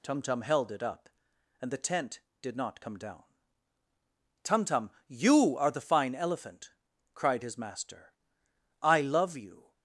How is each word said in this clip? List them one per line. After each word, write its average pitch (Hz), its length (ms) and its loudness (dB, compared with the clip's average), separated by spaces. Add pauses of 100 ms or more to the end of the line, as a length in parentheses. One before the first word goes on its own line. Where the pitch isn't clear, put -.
Tum 139 180 -4
Tum 127 200 -2
held 127 300 0
it 101 100 -8
up, 113 280 -8 (500)
and 131 100 -6
the 135 80 -4
tent 160 420 -4 (220)
did 123 160 -6
not 123 240 -6
come 110 160 -10
down. 92 280 -12 (1200)
"Tum 214 200 2
Tum, 117 260 -2 (160)
you 170 520 4
are 143 120 2
the 143 100 -6
fine 135 340 2
elephant!" 160 580 -6 (420)
cried 127 280 2
his 120 160 -10
master. - 560 -12 (680)
"I 156 180 6
love 160 360 0
you!" 98 340 -16 (160)